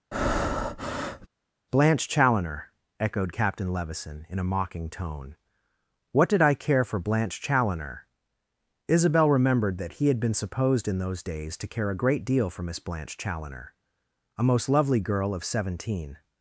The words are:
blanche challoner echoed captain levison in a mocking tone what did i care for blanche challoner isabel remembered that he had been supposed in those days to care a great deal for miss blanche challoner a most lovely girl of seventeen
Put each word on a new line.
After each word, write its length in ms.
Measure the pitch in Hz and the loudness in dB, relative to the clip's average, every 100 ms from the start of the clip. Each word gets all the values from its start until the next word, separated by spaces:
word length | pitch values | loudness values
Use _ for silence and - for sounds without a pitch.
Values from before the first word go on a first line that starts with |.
| _ - - - - - - - - - - - - _ _ _ _ | _ -2 0 0 -2 -4 -6 -8 -8 -8 -8 -12 -20 _ _ _ _
blanche 360 | 131 151 151 - | 4 4 4 0
challoner 680 | 151 131 110 85 73 - _ _ _ | 4 6 6 0 -6 -12 _ _ _
echoed 360 | 107 104 92 | -2 0 -2
captain 400 | - 104 - 92 | 0 -2 0 -4
levison 520 | 90 80 80 - 76 78 | -2 -4 -8 -10 -12 -8
in 100 | 95 | -4
a 40 | |
mocking 460 | 92 95 92 85 82 | -2 -2 -4 -6 -8
tone 460 | - 87 73 67 73 _ _ _ _ _ _ _ | -6 -8 -8 -12 -18 _ _ _ _ _ _ _
what 160 | 127 175 | 2 4
did 120 | 202 | 4
i 140 | 151 | 4
care 300 | 139 - 135 | 2 2 2
for 120 | 123 101 | 2 -2
blanche 440 | 87 110 110 - | 0 0 0 -6
challoner 680 | - 139 113 85 71 - _ _ _ _ _ _ _ _ - | 0 2 2 -2 -6 -12 _ _ _ _ _ _ _ _ 0
isabel 420 | 165 165 160 156 | 4 4 6 6
remembered 480 | 135 131 127 104 92 | 6 4 4 2 0
that 160 | 87 | -8
he 140 | - 143 | 0 2
had 140 | 123 | 2
been 120 | 117 | 0
supposed 540 | 107 101 - 131 131 104 | 0 -4 0 2 2 0
in 120 | 92 | -2
those 240 | 92 90 | -2 -4
days 340 | - 78 78 - | -6 -6 -6 -8
to 100 | - | -8
care 240 | 117 101 | -2 -2
a 60 | 92 | 0
great 260 | 123 143 | 0 0
deal 260 | 107 131 95 | 0 0 0
for 140 | - | -4
miss 160 | 87 85 | -6 -6
blanche 380 | - 82 73 - | -6 -6 -8 -8
challoner 560 | 104 82 76 65 60 _ _ _ _ _ _ - | -6 -6 -8 -12 -16 _ _ _ _ _ _ 0
a 40 | |
most 260 | 123 123 - | 2 2 2
lovely 300 | 143 139 123 | 2 4 0
girl 340 | 95 101 98 | 2 0 0
of 100 | 92 | -4
seventeen 760 | - 117 95 87 - 95 73 69 _ _ | -4 -4 -2 -4 -4 -6 -6 -14 _ _